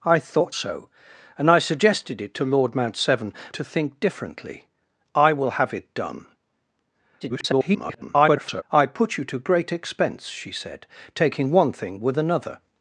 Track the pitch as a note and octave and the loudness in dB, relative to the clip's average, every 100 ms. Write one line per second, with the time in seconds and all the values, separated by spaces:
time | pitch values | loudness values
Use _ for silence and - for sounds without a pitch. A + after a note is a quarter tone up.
0 | E3+ E3 - D#3 F3 - - D#2 - _ | 4 2 2 0 0 -4 -6 -8 -12 _
1 | - - - - D3 E3+ - D3+ G#3+ G3 | -20 -20 -20 0 4 4 4 2 2 2
2 | - G#2+ G#2 - C3 C#3 B2+ B2+ A#2+ - | -6 -10 -8 -4 0 2 2 0 -2 -2
3 | - B2+ G#2 - - - D3 E3 D3 _ | 0 0 -2 -10 -18 -12 -6 -2 -4 _
4 | G3+ - F2+ - - - _ _ _ _ | -4 -2 -12 -12 -14 -16 _ _ _ _
5 | _ D3 D3+ D3 C3 - C3 F#2+ - - | _ 4 4 4 -2 0 -2 -2 -8 -8
6 | E2+ A#1+ - _ _ _ _ _ _ _ | -8 -8 -16 _ _ _ _ _ _ _
7 | _ _ B2+ - - C3+ D3 G3+ - - | _ _ -8 -6 0 0 2 -2 -2 -12
8 | - C#3+ D#3 D3 - - - D3 C3+ - | -2 4 4 4 0 -10 0 2 2 0
9 | A3+ - C3+ B2+ - F3 E3+ E3+ - - | -2 -2 -6 -6 0 0 0 -8 -8 -2
10 | E3+ - - - - - - C#2+ - - | -2 -2 -14 -14 -12 -12 -12 -14 -18 -20
11 | - - D#3+ - C3+ F3 D3 - G2 F#2+ | -16 0 0 2 2 4 2 -2 -10 -4
12 | A#2+ C3+ D#3 E3 - - _ _ | -2 -2 0 -2 -4 -16 _ _